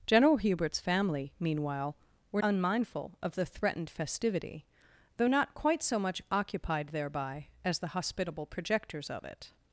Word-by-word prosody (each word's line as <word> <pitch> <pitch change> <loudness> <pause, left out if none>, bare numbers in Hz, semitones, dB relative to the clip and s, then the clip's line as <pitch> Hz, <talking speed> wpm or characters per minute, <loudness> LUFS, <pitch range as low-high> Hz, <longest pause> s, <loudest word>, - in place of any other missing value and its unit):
General 280 +7 +9
Hubert's 180 -7 +1
family, 180 -7 +1
meanwhile, 150 -3 -1 0.4
were 205 - +2
unmindful 205 +2 +1
of 175 - -4
the 185 -1 +1
threatened 170 -3 -2
festivity, 160 - -2 0.5
though 235 - +4
not 275 +3 +4
quite 310 +1 +2
so 230 -4 +2
much 185 -3 -1
occupied 185 -7 -1
thereby 145 -2 -4 0.2
as 180 -3 +1
the 175 - -4
hospitable 170 -2 -3
projectors 180 -5 -2
of - - -7
it. - - -13
180 Hz, 140 wpm, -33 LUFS, 150-205 Hz, 0.5 s, General